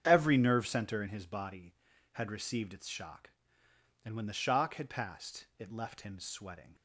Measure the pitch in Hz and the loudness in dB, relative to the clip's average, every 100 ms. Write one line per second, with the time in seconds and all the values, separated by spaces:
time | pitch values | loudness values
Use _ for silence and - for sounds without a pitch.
0 | 165 170 151 139 123 123 107 120 107 107 | 8 8 8 6 8 4 4 -2 -2 -4
1 | 98 101 87 104 95 92 87 _ _ _ | -4 -6 -6 -6 -8 -10 -18 _ _ _
2 | _ - 104 104 - 120 101 95 - - | _ -6 -6 -6 -4 -4 -4 -8 -12 -10
3 | 82 - - _ _ _ _ _ _ _ | -12 -14 -20 _ _ _ _ _ _ _
4 | 113 110 104 98 - 127 156 - 135 - | -10 -6 -6 -2 2 2 2 -4 -8 -6
5 | 101 82 - - - _ 98 110 113 - | -6 -8 -16 -16 -20 _ -12 -8 -10 -10
6 | 104 95 - - 98 85 64 - | -14 -12 -12 -12 -12 -16 -18 -20